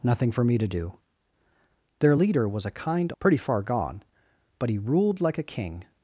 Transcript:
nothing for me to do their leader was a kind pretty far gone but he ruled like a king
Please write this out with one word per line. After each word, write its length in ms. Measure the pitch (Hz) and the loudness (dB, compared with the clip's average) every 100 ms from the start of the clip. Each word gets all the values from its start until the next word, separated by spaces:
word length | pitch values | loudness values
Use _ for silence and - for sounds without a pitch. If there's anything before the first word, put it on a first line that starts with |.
nothing 280 | 123 120 123 | 2 2 0
for 120 | 110 | 2
me 140 | 120 120 | 2 2
to 100 | 107 | 0
do 300 | 92 85 - _ _ _ _ _ _ _ _ _ _ | -4 -6 -12 _ _ _ _ _ _ _ _ _ _
their 160 | 147 | 4
leader 360 | 147 202 156 107 | 6 4 2 0
was 160 | 104 | -2
a 60 | 101 | -6
kind 420 | - 160 170 175 - | -8 -4 -2 -2 0
pretty 180 | 202 151 | 2 2
far 260 | - 110 | 2 -2
gone 400 | 101 120 73 92 _ _ _ _ _ _ | 0 -2 -2 -8 _ _ _ _ _ _
but 100 | 117 | -2
he 100 | 104 | -2
ruled 420 | 107 160 208 185 | 0 2 2 0
like 180 | 170 156 | -2 -2
a 40 | |
king 420 | 151 - 92 85 - _ | -8 -8 -8 -10 -16 _